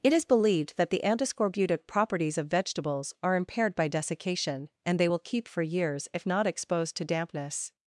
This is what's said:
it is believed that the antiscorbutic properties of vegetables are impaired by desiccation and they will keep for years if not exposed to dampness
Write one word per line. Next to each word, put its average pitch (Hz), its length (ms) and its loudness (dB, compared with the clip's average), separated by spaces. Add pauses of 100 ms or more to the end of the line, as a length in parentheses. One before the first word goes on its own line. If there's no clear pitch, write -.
it 277 100 6
is 320 120 4
believed 208 520 4
that 175 120 2
the - 140 0
antiscorbutic 196 800 0
properties 170 540 0
of 151 80 -4
vegetables 147 720 -2
are 185 140 2
impaired 185 400 -2
by 160 120 0
desiccation 156 840 -4 (140)
and 175 160 0
they 175 80 6
will 170 140 2
keep 233 300 -4
for - 120 -4
years 160 520 -2
if 175 120 -8
not 196 220 2
exposed 170 500 -2
to 170 80 -4
dampness 160 680 -6 (240)